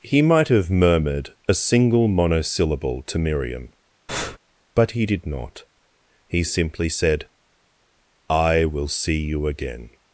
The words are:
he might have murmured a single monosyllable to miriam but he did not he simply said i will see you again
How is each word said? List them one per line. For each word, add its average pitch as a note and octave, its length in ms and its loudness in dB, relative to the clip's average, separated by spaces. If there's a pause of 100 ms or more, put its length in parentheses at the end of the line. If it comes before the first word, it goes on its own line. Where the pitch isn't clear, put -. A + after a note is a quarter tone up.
he C#3+ 200 2
might D#3 240 4
have F#2+ 240 2
murmured E2 640 2 (120)
a G2+ 60 2
single A#2 540 2
monosyllable D#2+ 960 0
to - 160 -6
miriam B1+ 520 -4 (1000)
but A#2 200 2
he A#2 120 -2
did G2+ 220 -2
not C2 380 -10 (640)
he F2 160 0
simply E2+ 440 -2
said D#2 380 0 (1040)
i E2 340 2
will D2 240 -4
see D#2+ 300 -2
you D2+ 300 -4
again B1 420 -10 (240)